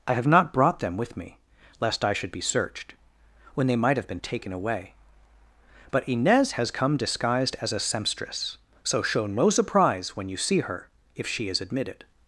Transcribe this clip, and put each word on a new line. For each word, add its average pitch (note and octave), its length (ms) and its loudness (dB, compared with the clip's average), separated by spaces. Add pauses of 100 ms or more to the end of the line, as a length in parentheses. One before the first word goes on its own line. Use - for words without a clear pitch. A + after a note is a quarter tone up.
I B2 60 2
have B2 140 2
not E3+ 260 6
brought D3 260 4
them F#2 180 -2
with A#2 180 -6
me F2 220 -12 (440)
lest A2+ 240 -2
I G#2 80 2
should G2 180 -4
be F#2 100 -8
searched, - 520 -4 (600)
when C3 120 2
they B2 80 2
might B2 220 4
have G#2 100 -6
been F2 120 -8
taken G#2 340 -8
away; F#2 400 -4 (960)
but C3 160 0
Inez D#3+ 460 4
has A#2 180 -2
come C#3 260 0
disguised B2 640 -2
as A2 120 -2
a G#2 60 -2
sempstress, - 800 -6 (260)
so A#2+ 180 0
show G#2+ 260 0
no A2+ 220 2
surprise F3+ 680 2
when F#2+ 120 -6
you F#2+ 80 -6
see G3 220 0
her, - 300 -6 (260)
if A#2 120 -6
she G#2 220 -4
is F#2 120 -2
admitted. G#2 440 -6 (240)